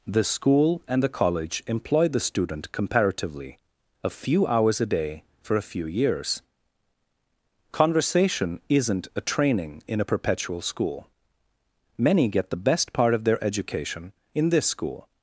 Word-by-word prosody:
The 110 +3 +2
school 145 - +3
and 130 +1 +1
the 135 - +2
college 85 -8 -1
employ 145 +9 +2
the 125 - -1
student 85 -8 -3
comparatively 95 - -1 0.4
a - - 0
few 180 +9 +1
hours 110 -1 +3
a 115 - +1
day 75 -5 -3 0.2
for 110 - -1
a 105 - +1
few 90 -5 -7
years; 80 - -1 1.3
conversation 160 - +2
isn't 115 -11 +1
a - - -3
training 100 - 0
in 110 -2 -2
a - - 0
perpetual 90 -2 -2
school. - - -4 0.9
Many - - +4
get - - -1
the - - -3
best 95 - +1
part 120 -2 +3
of 115 -1 0
their 110 0 +2
education 100 -3 -4 0.2
in 155 +2 +1
this 160 -4 +3
school. - - -3
110 Hz, 145 wpm, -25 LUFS, 90-140 Hz, 1.3 s, Many